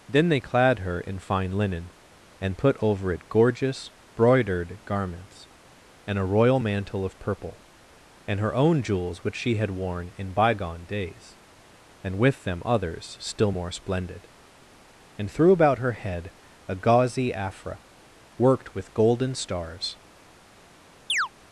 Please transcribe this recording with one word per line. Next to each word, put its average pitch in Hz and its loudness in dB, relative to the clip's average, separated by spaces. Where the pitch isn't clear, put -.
Then 156 2
they 147 2
clad 123 2
her 87 -4
in 95 -8
fine 95 -2
linen, 92 -2
and 95 -4
put 139 2
over 98 0
it - -6
gorgeous, 123 2
broidered 101 2
garments, 95 -6
and 101 -2
a 98 0
royal 117 4
mantle 101 -2
of 95 -8
purple, - -8
and 101 -2
her 107 0
own 147 4
jewels 92 -2
which - -4
she 120 0
had 104 0
worn 90 -6
in 98 -10
bygone 95 0
days, - -8
and 95 -4
with 131 2
them 87 -4
others 95 -4
still - -2
more 87 -4
splendid, 90 -8
and 104 -6
threw 170 4
about 147 4
her 123 -2
head 90 -8
a 98 -6
gauzy 123 2
afra 95 -8
worked 127 2
with - -10
golden 123 2
stars. 87 -8